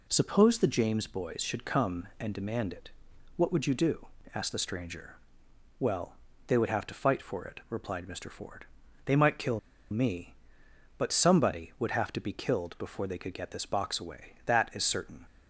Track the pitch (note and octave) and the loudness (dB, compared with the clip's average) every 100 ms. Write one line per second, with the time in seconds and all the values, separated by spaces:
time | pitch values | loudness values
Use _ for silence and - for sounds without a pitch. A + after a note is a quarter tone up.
0 | _ - - - A3 A3+ D#3 B2 A2 A2 | _ 0 2 8 6 8 2 4 2 2
1 | - F#2+ E2+ - - A2+ - C#3 G#2+ F2 | -2 -6 -6 -6 -4 -6 -2 0 0 -2
2 | F2+ - A2 G2 G2 A#2 G2+ F2 - - | -8 -8 -6 -4 -4 -2 -2 -6 -14 -20
3 | - - - - F3 E3+ C3+ B2+ E3 - | -20 -20 -14 0 2 2 0 2 2 0
4 | - - - G#2+ G2+ G#2+ - F#2 F2 E2+ | -10 -20 -10 -6 -6 -6 -6 -6 -8 -10
5 | - - - - - - - - B2+ F#2 | -14 -20 -20 -20 -20 -20 -20 -2 0 0
6 | F2 - - - - B2 A2 G#2+ - - | -6 -14 -20 -20 2 2 4 0 -4 0
7 | C3+ C3 - F#2 - - - A2+ - F#2 | 0 0 -4 -10 -10 -16 -10 -8 -6 -8
8 | F#2 F2 - - - - - - - - | -6 -10 -12 -12 -14 -14 -18 -20 -20 -10
9 | - C#3 D3+ - - A2 - _ - G#2+ | 0 4 4 2 -4 -4 -6 _ -6 -2
10 | B2+ F2 - - - - - - - - | 0 -2 -10 -20 -20 -20 -20 -20 -20 -6
11 | - - E3+ F#3 A2+ E2+ E2 - A#2 A#2 | -2 4 6 6 6 0 -10 -4 -2 0
12 | A2 - G#2 - - A2 F2 - F#2 - | -2 -4 -6 -4 0 0 -2 -8 -10 -4
13 | G2 F2+ F#2+ F2+ F2 - - G2+ F#2+ - | -4 -4 -8 -8 -10 -8 -2 -2 -2 -6
14 | E2+ D2 - - - A#2 G#2+ - - F#2+ | -6 -14 -18 -10 2 2 2 -2 -2 -2
15 | - D2 - - | -6 -16 -18 -20